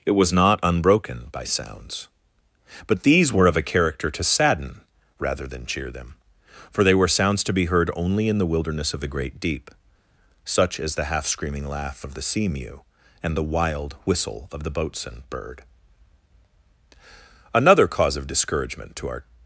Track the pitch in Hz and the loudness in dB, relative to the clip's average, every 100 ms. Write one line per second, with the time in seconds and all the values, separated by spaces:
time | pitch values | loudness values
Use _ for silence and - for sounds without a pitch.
0 | - 101 92 92 95 104 87 85 85 107 | 2 2 4 4 4 4 2 2 4 4
1 | - 60 57 64 60 - 53 50 - - | 2 -12 -12 -12 -6 -8 -8 -16 -14 -14
2 | - _ _ _ _ _ _ - - 104 | -14 _ _ _ _ _ _ -20 -2 2
3 | 139 165 151 95 90 82 80 92 82 - | 4 4 4 6 4 4 0 0 0 -2
4 | 80 - 82 - 151 92 67 64 _ _ | -6 -4 -2 2 2 0 -6 -14 _ _
5 | _ _ 67 67 67 64 60 71 65 62 | _ _ -6 -4 -8 -12 -8 -8 -8 -12
6 | 60 - _ _ _ - - - 95 95 | -16 -20 _ _ _ -20 -8 2 6 6
7 | 87 - 98 101 - 95 85 90 85 - | 4 4 2 0 0 0 2 2 0 -2
8 | 87 101 110 107 87 82 80 78 78 73 | 0 0 0 0 0 0 -2 -4 -4 -6
9 | 71 69 65 - 87 67 - _ _ _ | -6 -6 -6 -6 -6 -6 -10 _ _ _
10 | _ _ _ _ - - 90 - 78 76 | _ _ _ _ -4 2 2 0 -6 -4
11 | 76 80 - - 76 71 69 71 71 - | -4 -4 -4 -6 -6 -6 -6 -8 -8 -10
12 | 71 67 - 107 104 69 57 69 _ _ | -12 -10 -6 -2 -2 -2 -8 -14 _ _
13 | _ _ 85 78 78 80 85 73 71 - | _ _ -4 -2 -2 0 0 -2 -8 -6
14 | - 90 - 53 - 73 76 73 78 - | -2 -2 -2 -10 -12 -8 -6 -4 -6 -6
15 | 62 58 - 62 53 64 - _ _ _ | -12 -14 -12 -10 -10 -16 -20 _ _ _
16 | _ _ _ _ _ _ _ _ _ _ | _ _ _ _ _ _ _ _ _ _
17 | - - - _ _ 120 147 190 92 - | -20 -20 -20 _ _ 4 8 8 6 4
18 | 76 71 69 73 - 76 64 - 52 - | 2 2 -4 -4 -2 -2 -4 -10 -14 -10
19 | 65 62 _ _ | -8 -8 _ _